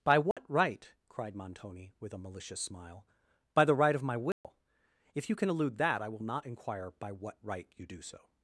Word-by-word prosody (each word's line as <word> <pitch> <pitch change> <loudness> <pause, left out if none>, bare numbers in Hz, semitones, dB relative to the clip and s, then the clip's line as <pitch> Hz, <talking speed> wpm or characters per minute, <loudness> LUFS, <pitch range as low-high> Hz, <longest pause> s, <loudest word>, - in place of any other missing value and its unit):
"By 145 0 +9
what 150 - +1
right!" - - +2 0.2
cried 105 -2 -8
Montoni, 95 -1 -13
with 110 -1 -11
a - - -8
malicious 95 0 -10
smile, 90 +1 -8 0.5
"by 155 0 +9
the 155 -1 +7
right 150 +1 +6
of 145 - -2
my 130 -3 -1
will; 115 - -4 0.6
if 145 - -5
you 220 - +2
can 205 -1 +1
elude 150 -9 0
that, 105 - +3
I 105 - -5
will 110 0 -9
not 115 +6 -4
inquire 100 -6 -8
by 100 +2 -10
what 100 +2 -11
right 100 -5 -7
you - - -14
do - - -14
so. - - -14
105 Hz, 215 wpm, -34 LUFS, 95-145 Hz, 0.6 s, By